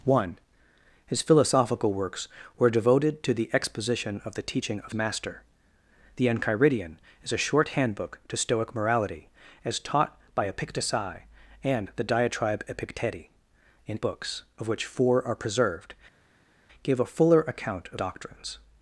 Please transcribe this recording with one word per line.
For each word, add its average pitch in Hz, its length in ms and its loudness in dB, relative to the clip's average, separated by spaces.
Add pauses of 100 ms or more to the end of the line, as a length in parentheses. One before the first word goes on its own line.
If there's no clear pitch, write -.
One, 110 360 2 (640)
His - 160 -4
philosophical 123 720 4
works 95 340 -6 (300)
were 123 140 6
devoted 131 520 4
to 123 120 0
the 113 180 -4
exposition 113 720 -2
of 110 80 -10
the - 80 -6
teaching 117 380 -6
of - 140 -12
master. 110 500 -4 (760)
The 123 100 2
Enchiridion 110 720 2 (260)
is - 80 -8
a 113 60 0
short 147 320 2
handbook 104 500 -2 (100)
to 113 80 -6
Stoic 113 380 -2
morality 107 540 0 (340)
as 123 160 -4
taught - 380 0 (180)
by 110 120 0
Epictetus; - 460 -6 (680)
and 123 320 -2
the 120 80 -4
Diatribe 113 640 0
Epicteti - 600 -6 (560)
(in 107 160 -8
Books, - 420 -6 (160)
of 113 80 -8
which 110 200 -4
four 127 380 2
are 117 120 -4
preserved) 101 580 -2 (920)
gave 127 160 0
a 113 120 0
fuller 165 280 6
account 107 500 -8
of - 100 -10
doctrines. - 640 -10 (240)